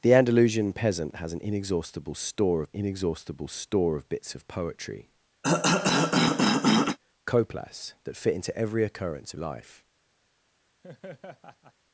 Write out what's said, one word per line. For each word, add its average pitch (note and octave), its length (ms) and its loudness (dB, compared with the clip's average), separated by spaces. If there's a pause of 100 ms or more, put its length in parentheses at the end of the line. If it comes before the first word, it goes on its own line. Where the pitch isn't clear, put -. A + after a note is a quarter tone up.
The A#2+ 140 8
Andalusian A#2 580 6
peasant E2+ 440 -2
has E2 140 -6
an E2+ 100 -6
inexhaustible F#2+ 720 -4
store F2 480 0
of D2 120 -8
inexhaustible F#2 760 -4
store F2 500 0
of C#2 100 -10
bits - 280 -8
of - 120 -16
poetry, - 640 -8 (2250)
coplas, - 680 -2 (100)
that D2+ 140 -12
fit - 180 0
into F2+ 220 -6
every A2 260 -2
occurrence F2+ 500 -6
of - 60 -12
life. D2 500 -12 (2000)